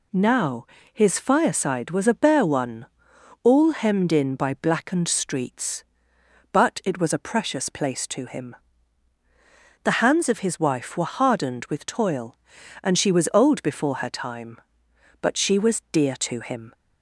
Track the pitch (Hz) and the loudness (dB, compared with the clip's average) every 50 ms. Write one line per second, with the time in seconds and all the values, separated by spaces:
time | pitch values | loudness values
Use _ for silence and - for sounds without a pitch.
0 | _ _ - 185 196 220 254 254 180 139 123 117 - _ - - _ _ _ - | _ _ 0 2 2 4 2 2 0 -2 -4 -6 -12 _ -20 -20 _ _ _ 2
1 | 214 196 - - - - 269 311 330 226 160 - - 151 131 123 120 - 160 196 | 4 4 4 0 0 2 2 4 2 2 0 0 -2 -2 -2 -2 -4 -4 -4 0
2 | 190 240 226 _ - 302 311 294 226 160 147 131 123 120 113 113 - _ _ _ | 2 2 2 _ 4 4 4 4 4 2 2 0 0 -2 -8 -14 -16 _ _ _
3 | _ _ _ - - - - _ _ 233 254 285 311 320 285 - - 214 202 196 | _ _ _ -20 -20 -20 -20 _ _ 6 6 6 6 4 2 0 0 0 2 2
4 | 185 165 165 151 139 135 135 - 147 135 135 _ - 160 165 151 _ - 185 180 | 2 2 2 2 2 0 -2 -2 -4 -4 -4 _ 0 0 0 0 _ -4 -4 -2
5 | 170 - - - - - - 131 127 - _ - - - - - _ _ _ _ | -2 -2 -2 -4 -4 -4 -4 -6 -6 -6 _ -10 -10 -8 -8 -10 _ _ _ _
6 | _ _ _ _ _ _ _ _ _ _ - 185 233 - _ - _ 202 185 185 | _ _ _ _ _ _ _ _ _ _ 2 2 2 2 _ -4 _ -6 -2 -2
7 | 175 156 170 - _ - - 170 170 - - 135 - - _ - 147 139 123 - | -2 -2 -2 -4 _ -4 -4 -4 -4 -4 -8 -8 -8 -8 _ -6 -6 -6 -4 -6
8 | - - - - 127 - - 139 127 120 117 _ _ _ _ _ _ _ _ _ | -10 -10 -10 -12 -12 -10 -12 -12 -12 -14 -18 _ _ _ _ _ _ _ _ _
9 | _ _ _ _ _ _ _ _ _ _ _ _ _ _ _ _ _ 226 - - | _ _ _ _ _ _ _ _ _ _ _ _ _ _ _ _ _ -2 0 2
10 | 220 247 294 339 320 - 160 - - 185 - - 165 147 131 123 - - - 175 | 2 4 4 4 2 0 -2 -2 -2 -4 -2 0 0 -2 -2 -2 -8 -10 -6 -4
11 | 170 - - - 262 269 233 - - 131 123 185 - _ 160 143 - - - - | -4 -4 -2 0 2 2 2 0 -2 -6 -6 -8 -8 _ -8 -8 -8 -10 -4 -2
12 | 226 190 151 127 117 123 _ _ _ _ - - - - - - - 190 185 170 | -2 0 -2 -4 -6 -10 _ _ _ _ -20 -20 -20 -20 -20 -6 -2 0 0 2
13 | - 208 175 175 160 - - 202 247 302 269 - - 160 - - - 143 131 - | 2 2 2 2 2 4 4 4 6 4 2 0 -2 -6 -4 -2 -4 -4 -4 -4
14 | - 123 - - - 127 120 117 117 117 117 - _ _ _ _ _ _ _ _ | -8 -8 -8 -8 -10 -10 -10 -12 -14 -16 -18 -20 _ _ _ _ _ _ _ _
15 | _ _ _ _ - - - - - - 196 202 202 226 226 - _ _ - 165 | _ _ _ _ -4 -2 -2 -2 0 2 2 2 2 0 -2 -2 _ _ 0 2
16 | 147 135 127 - - - 127 117 - - 135 117 113 113 _ _ _ _ _ _ | 2 2 0 -4 -8 -6 -6 -10 -8 -10 -10 -10 -10 -18 _ _ _ _ _ _